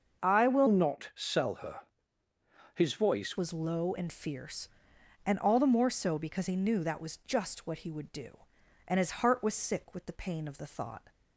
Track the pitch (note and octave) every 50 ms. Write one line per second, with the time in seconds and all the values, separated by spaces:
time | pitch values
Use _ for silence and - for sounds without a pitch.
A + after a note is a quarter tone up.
0 | _ _ _ _ - F#3 G3 G#3+ A#3 C4 B3+ C#4 C4+ A3 G#3 F#3 F3 C#3+ C3+ -
1 | - - _ - - - - E3+ C3+ A2+ F2+ - - - - - - _ _ _
2 | _ _ _ _ _ _ _ _ _ _ _ _ - - _ - F3 C#3+ - -
3 | G#3+ G3+ C3+ G#2 G2 - - - F3 E3 F3 D#3+ D#3+ D#3+ E3+ E3 E3+ F3+ - -
4 | F3+ E3 - - - E3 C#3+ B2+ B2+ - - - - - _ _ _ _ - -
5 | - - - _ _ - G3+ - - G3+ A3 B3+ D4 C4+ A#3+ A3+ B3 B3+ - -
6 | - F#3 D#3+ D3+ D#3+ D#3 - F#3+ F3+ - F3+ F#3 F#3+ G#3+ A#3 G3+ D#3+ E3 D3+ -
7 | D#3+ D#3+ - - _ - - B3+ F3+ - - - - D#3+ D#3+ - - E3+ D#3 D3+
8 | D3 D3 - D3+ B2+ - - _ - _ _ _ _ _ _ _ _ - F#3 F#3+
9 | F3+ D#3+ - - - A#3 B3+ - - G#3+ - - - - G#3 - - - - F3+
10 | _ - - - - F#3+ E3+ D#3+ D#3 D#3 C#3+ - D#3 - - - A2 A2+ A2+ -
11 | _ - _ _ _ _ _